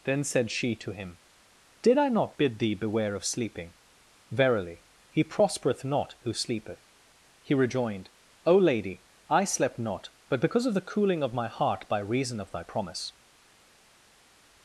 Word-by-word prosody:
Then 135 +2 0
said 130 -5 +1
she 115 +2 -1
to - - -9
him, 90 -4 -12 0.6
"Did 240 +5 +7
I 290 -1 +5
not 215 -5 0
bid 140 -7 +2
thee 110 -1 +1
beware 110 -1 -1
of 100 - -7
sleeping? 85 -8 -4 0.6
Verily, 105 -11 +2 0.3
he 155 - +2
prospereth 195 -5 +1
not 140 0 -2
who 115 -2 -4
sleepeth." 115 -2 -5 0.5
He - - 0
rejoined, 125 -7 0 0.4
"O 170 +3 +8
lady, 110 - +2 0.3
I - - +5
slept - - +1
not - - -6 0.2
but - - 0
because 235 +10 +2
of 260 - +1
the 190 - +1
cooling 190 -3 +1
of 135 -3 -1
my 120 -3 -2
heart - - -1
by 105 - +1
reason 120 +3 -2
of 95 - -10
thy - - -7
promise. - - -6
125 Hz, 160 wpm, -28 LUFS, 105-155 Hz, 0.6 s, O